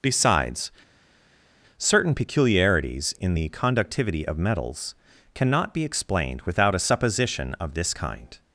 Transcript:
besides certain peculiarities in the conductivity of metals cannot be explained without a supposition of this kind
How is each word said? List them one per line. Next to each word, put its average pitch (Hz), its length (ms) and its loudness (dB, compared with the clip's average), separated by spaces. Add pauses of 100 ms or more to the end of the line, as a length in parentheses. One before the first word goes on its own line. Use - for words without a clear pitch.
besides 80 680 0 (1040)
certain 180 380 2
peculiarities 92 1040 2
in 92 160 0
the 82 160 0
conductivity 107 760 -2
of 78 120 -4
metals 82 560 -4 (400)
cannot 139 400 0
be 160 100 -4
explained 76 580 -4
without 98 340 2
a 90 40 0
supposition 117 800 0
of 73 140 -8
this 82 200 -2
kind 57 460 -10 (160)